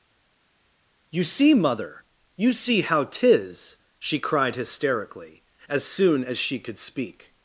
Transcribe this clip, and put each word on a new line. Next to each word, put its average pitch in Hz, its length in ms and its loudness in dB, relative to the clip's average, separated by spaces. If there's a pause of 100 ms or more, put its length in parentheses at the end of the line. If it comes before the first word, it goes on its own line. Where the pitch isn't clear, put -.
(1120)
"You 175 100 -2
see, 294 320 4
mother, 120 500 -2 (320)
you 233 160 0
see 220 300 2
how 151 220 0
'tis," 113 720 0 (240)
she - 180 -2
cried 131 380 -2
hysterically, 107 880 -4 (240)
as 143 160 -2
soon 160 400 2
as 123 160 -6
she - 220 -2
could 104 180 -12
speak. - 560 -8 (120)